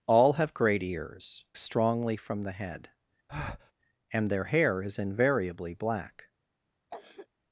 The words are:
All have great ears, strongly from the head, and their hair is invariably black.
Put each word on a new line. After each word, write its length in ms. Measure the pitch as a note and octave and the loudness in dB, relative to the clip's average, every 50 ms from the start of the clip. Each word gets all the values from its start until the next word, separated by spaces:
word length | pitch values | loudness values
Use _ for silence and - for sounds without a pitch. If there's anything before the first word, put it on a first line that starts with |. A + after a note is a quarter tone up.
| _ | _
All 260 | - A2+ A2+ B2 C#3+ C#3+ | 6 6 8 8 8 6
have 200 | E3 D#3+ C#3+ _ | 2 0 -2 _
great 280 | - A#2+ G#2+ G2+ G2+ | 2 4 4 4 2
ears, 640 | F2+ F2+ F2+ D#2 D2 C#2 - - - - - - _ _ _ | 0 -4 -4 -4 -6 -8 -10 -10 -8 -8 -8 -10 _ _ _
strongly 640 | - - - - A#2+ A2+ A2+ A#2 A#2 A#2+ A#2 A2 | -8 -8 -2 0 2 2 2 2 0 -2 -2 -4
from 260 | G#2 - - G#2+ G#2 | -6 -6 -8 -6 -4
the 100 | G#2 G2 | -4 -6
head, 380 | F#2 F#2+ G#2 F2+ E2 - - - _ _ _ _ _ _ _ _ - D2 C#2+ - - - _ _ _ _ _ _ _ _ _ _ | -6 -8 -8 -8 -8 -12 -14 -18 _ _ _ _ _ _ _ _ -8 -8 -6 -8 -8 -12 _ _ _ _ _ _ _ _ _ _
and 180 | - A2 G#2+ G2+ | -2 -2 0 0
their 160 | G2+ F#2+ F#2 | 0 -2 -2
hair 360 | - D3 D#3+ E3 B2+ F#2+ F#2 | 0 2 2 4 2 2 0
is 160 | G2 G2+ G2+ | -4 -6 -4
invariably 760 | - G2+ G2 F#2+ A2 B2 C#3 C#3+ A#2 F#2 F2+ E2+ F2 F2+ E2+ F2 | -4 -4 -4 2 2 2 2 4 0 -2 -4 -6 -6 -8 -10 -8
black. 540 | - G#2+ A2 A2+ G2+ - - _ - - _ _ _ _ _ _ _ _ _ _ _ _ _ - - - - - - - _ _ _ _ _ | -4 -2 -2 -2 -4 -6 -12 _ -20 -20 _ _ _ _ _ _ _ _ _ _ _ _ _ -18 -18 -16 -20 -20 -20 -20 _ _ _ _ _